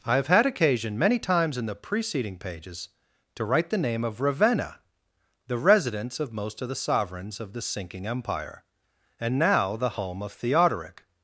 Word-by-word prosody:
I 120 - +2
have 135 0 +1
had 195 +9 +7
occasion 130 - +1
many 220 - +4
times 170 - +1
in 115 -2 -3
the 105 - -5
preceding 145 - -3
pages 90 -1 -9 0.5
to 110 - -3
write 160 +9 +2
the 215 - 0
name 115 - -1
of 115 -1 -4
Ravenna, 145 - +2 0.7
the 120 -1 -3
residence 125 - +3
of 145 -7 -4
most 105 0 -6
of 125 - -5
the 135 - -4
sovereigns 95 +1 -2
of 105 -4 -10
the 120 - -7
sinking 95 -2 -6
Empire, 120 +1 -5 0.6
and 115 +2 -1
now 105 -9 +3
the 120 -3 -2
home 95 0 -6
of 105 -1 -7
Theodoric. 120 - +1
120 Hz, 175 wpm, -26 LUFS, 105-155 Hz, 0.7 s, had